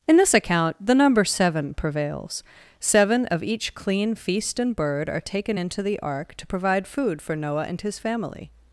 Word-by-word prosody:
In 320 +1 +9
this 380 -4 +7
account 170 -7 +3
the 245 +5 +3
number 265 -6 +6
seven 170 -6 +1
prevails. 150 -1 -5 0.4
Seven 225 +4 +4
of 170 -3 -2
each 225 0 -3
clean 205 +3 -1
feast 210 +4 -3
and 245 -1 0
bird 150 -2 -2
are - - -4
taken 200 +4 -4
into 180 +3 -4
the 205 +1 -2
ark 145 +2 -7
to - - -12
provide 190 0 -1
food 225 - -3
for 160 - -5
Noah 150 0 -3
and 175 0 -7
his 210 -1 -6
family. 225 -1 -6
195 Hz, 185 wpm, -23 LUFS, 160-225 Hz, 0.4 s, In